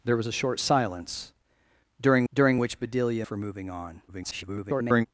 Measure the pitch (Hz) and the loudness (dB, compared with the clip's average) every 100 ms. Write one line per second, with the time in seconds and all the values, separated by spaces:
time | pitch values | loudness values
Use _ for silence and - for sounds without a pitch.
0 | 123 117 113 - 131 123 - 139 110 90 | 2 0 0 -2 -2 -2 2 2 2 -4
1 | 87 - - _ _ _ _ _ _ _ | -10 -12 -14 _ _ _ _ _ _ _
2 | 135 131 123 - 135 127 120 - 120 123 | 4 4 4 4 4 4 0 -4 -4 0
3 | 120 113 110 104 101 98 95 90 85 85 | 0 -2 -4 -6 -6 -8 -8 -8 -10 -14
4 | _ 92 90 - 92 101 101 135 120 117 | _ -10 -10 -10 -8 -8 -2 -2 2 2
5 | 113 | 4